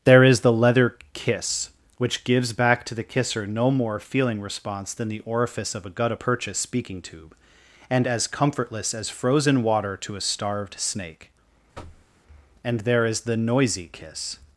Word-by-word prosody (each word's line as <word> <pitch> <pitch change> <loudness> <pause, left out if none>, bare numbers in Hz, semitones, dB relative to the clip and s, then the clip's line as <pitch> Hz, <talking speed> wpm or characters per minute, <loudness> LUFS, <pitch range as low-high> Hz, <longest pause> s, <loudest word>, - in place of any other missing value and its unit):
There 130 -1 +11
is 130 -2 +8
the 125 - +5
leather 120 +1 +5 0.2
kiss, - - -2 0.3
which 125 -1 -1
gives 125 -1 +2
back 120 +1 +3
to 120 - -8
the 115 - -5
kisser 120 -4 -2
no 115 +5 +1
more 115 -6 0
feeling 125 -5 -1
response 100 -1 -7
than 115 -2 -5
the 110 0 -7
orifice 115 -2 -2
of - - -9
a 100 - -12
gutta 115 +3 -1
percha 125 +3 -3
speaking 115 -7 -3
tube, 80 -1 -17 0.6
and 130 0 +3
as 120 -3 0
comfortless 125 -7 -1
as 110 -3 -5
frozen 140 +1 +2
water 105 -3 0
to 105 +2 -9
a 95 - -10
starved 100 +1 -3
snake; 85 -8 -5 1.3
and 120 -1 -2
there 120 +1 +2
is 110 -1 -1
the 115 -1 -2
noisy 115 -7 +1
kiss. - - -8
115 Hz, 165 wpm, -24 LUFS, 105-125 Hz, 1.3 s, There